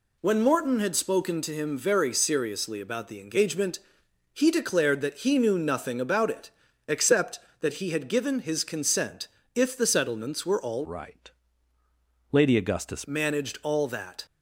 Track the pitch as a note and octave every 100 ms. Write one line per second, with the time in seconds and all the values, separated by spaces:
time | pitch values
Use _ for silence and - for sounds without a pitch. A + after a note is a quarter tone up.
0 | _ _ F#3 G#3+ A#3+ E4 C4+ A#3+ G#3 E3
1 | - F#3+ F3+ E3+ D3+ D#3 D3+ C#3 F3 G3+
2 | C#3 A2 - D3 A#2 G2+ - G#2 G2 A#2
3 | A2 G#2 G2+ F3 G#3 D#3+ G3 - _ _
4 | _ _ _ - D#4 E4 - F3 D3 C#3
5 | C#3+ - B3 C#4+ A3+ F#3 D3+ B2+ - B2
6 | B2+ G3+ A3 - - _ _ _ - D3+
7 | - A3+ E3+ - _ _ D#3 C#3+ F#3+ D#3+
8 | C3 A#3 B3+ C4 D#3+ D#3 - D#3+ C#3 -
9 | A#2 F2 - _ _ - B3+ - A3 F3
10 | C3 A2+ A#2 D#3 E3 G3+ B2 A#2 D3+ E2+
11 | D#2+ _ - _ _ _ _ _ _ _
12 | _ _ _ C#3+ D3 A2+ F#2 F2 - -
13 | - D3 D3+ D3 C3 - D3+ D3+ C#3 A#2
14 | F#2 F2+ - _